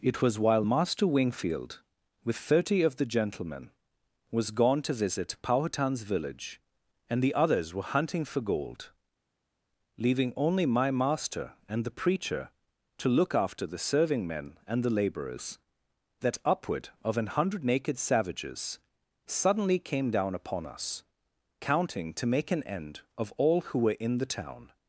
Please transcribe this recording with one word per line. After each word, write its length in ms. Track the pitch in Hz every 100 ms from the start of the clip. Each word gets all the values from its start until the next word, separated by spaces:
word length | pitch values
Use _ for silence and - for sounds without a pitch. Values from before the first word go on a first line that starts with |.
It 180 | 131 113
was 200 | 127 107
while 260 | 110 110
Master 420 | 107 131 175 -
Wingfield, 760 | 196 139 127 - 87 76 64 - _ _ _ _
with 120 | 117 113
thirty 480 | - 156 170 196
of 140 | 160 131
the 80 | 131
gentlemen, 680 | 113 107 - 85 69 62 _ _ _ _ _ _
was 220 | 117 107
gone 320 | 107 120 143
to 100 | 147
visit 420 | 123 101 98 87 -
Powhatan's 640 | - 127 160 - 135 131
village, 580 | 104 95 73 65 - - _ _ _ _ _
and 140 | 117
the 100 | 131
others 400 | 139 165 104 82
were 220 | 92 - 139
hunting 280 | 160 175
for 160 | 147 139
gold, 520 | 104 80 65 62 - _ _ _ _ _ _ _ _ _ _ -
leaving 380 | 120 127 127 123
only 300 | 151 190 160
my 260 | 120 135
master 600 | 131 131 156 - - 65 - -
and 160 | 110 110
the 120 | -
preacher 520 | 180 190 - 76 64 _ _ _ _ -
to 100 | 135
look 260 | 123 180
after 320 | 120 95 - 87
the 120 | 90
serving 500 | - 143 160 135 87
men 300 | 78 71 - -
and 160 | 120
the 60 | 120
laborers, 680 | 107 101 80 67 62 - - _ _ _ _ _ _
that 180 | 123 -
upward 460 | 151 185 - 71 - _
of 140 | 110 113
an 120 | 107
hundred 360 | - 180 196
naked 340 | 127 131 143 123
savages 840 | - 120 92 82 69 64 - - _ _ _ _ -
suddenly 540 | - 190 202 196 185
came 320 | - 139 131
down 240 | 104 95 92
upon 300 | - 92 76
us, 400 | 62 - - _ _ _ _ _ _
counting 500 | - 151 180 - 82 -
to 100 | 120
make 260 | 127 -
an 140 | 170
end 380 | - 95 76 73 _ -
of 160 | 110 -
all 220 | 147 170
who 180 | - 135
were 180 | 113 -
in 180 | 117 123
the 140 | 131
town. 400 | - 73 65 - _